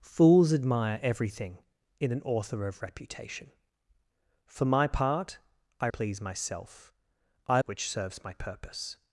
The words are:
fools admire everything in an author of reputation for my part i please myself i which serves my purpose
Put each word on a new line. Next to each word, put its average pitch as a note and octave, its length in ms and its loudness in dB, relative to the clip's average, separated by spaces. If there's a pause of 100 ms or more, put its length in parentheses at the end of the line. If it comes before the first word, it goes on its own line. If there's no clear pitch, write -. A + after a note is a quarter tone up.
fools E3 520 8
admire A#2 480 0
everything G#2+ 580 -4 (400)
in C3 120 0
an B2+ 120 -4
author A2 440 -2
of G2 140 -8
reputation - 680 -14 (960)
for - 200 -2
my C3+ 220 4
part D3 500 -2 (420)
i B2 80 -2
please G#2 340 -4
myself - 720 -10 (520)
i B2+ 200 4
which - 240 -8
serves - 340 -8
my F#2+ 100 -10
purpose - 640 -12 (160)